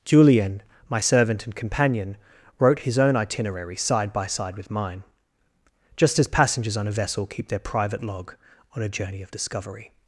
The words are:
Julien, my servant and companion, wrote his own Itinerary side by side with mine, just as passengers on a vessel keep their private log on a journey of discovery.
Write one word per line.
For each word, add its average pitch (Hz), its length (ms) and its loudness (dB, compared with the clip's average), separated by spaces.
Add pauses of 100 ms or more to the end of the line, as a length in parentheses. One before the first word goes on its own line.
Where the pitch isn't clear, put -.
Julien, 117 580 6 (260)
my 113 120 -2
servant 113 460 2
and 110 100 -10
companion, 113 600 -2 (420)
wrote 135 220 4
his 123 180 -2
own 135 160 4
Itinerary 95 640 -4
side 104 360 -2
by 95 140 -2
side 92 300 -6
with 101 140 -12
mine, 95 320 -4 (920)
just 160 220 4
as 143 80 4
passengers 113 500 0
on 104 100 -4
a 104 40 -2
vessel 104 360 -4
keep - 220 -10
their 101 100 -4
private 104 440 -4
log 95 320 -10 (400)
on 120 80 -4
a 104 60 -2
journey 98 320 -6
of 92 100 -16
discovery. 101 600 -10 (160)